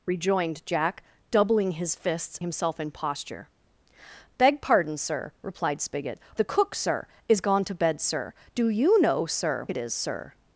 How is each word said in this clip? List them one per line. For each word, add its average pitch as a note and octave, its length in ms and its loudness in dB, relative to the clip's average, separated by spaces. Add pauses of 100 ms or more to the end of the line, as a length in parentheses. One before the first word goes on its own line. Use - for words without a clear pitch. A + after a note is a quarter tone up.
rejoined F3+ 600 0
Jack, E3 380 0 (280)
doubling G#3 420 4
his E3 220 -4
fists - 440 -4
himself E3+ 400 -4
in D3+ 120 -6
posture. - 580 -8 (880)
'Beg C#4+ 240 6
pardon, D#3+ 360 2
sir,' - 360 -6 (100)
replied D3+ 380 -4
Spigot, C3+ 380 -6 (180)
'the G#3+ 80 2
cook, G4 300 0
sir, - 320 -2 (220)
is G#3 120 4
gone G3 260 2
to F#3 100 -8
bed, D#3+ 260 0
sir. - 320 -6 (220)
Do A#3 120 2
you C#4 320 4
know, E3 260 4
sir, C3+ 440 -2
it - 80 -4
is, A#2+ 180 -6
sir?' - 380 -6 (220)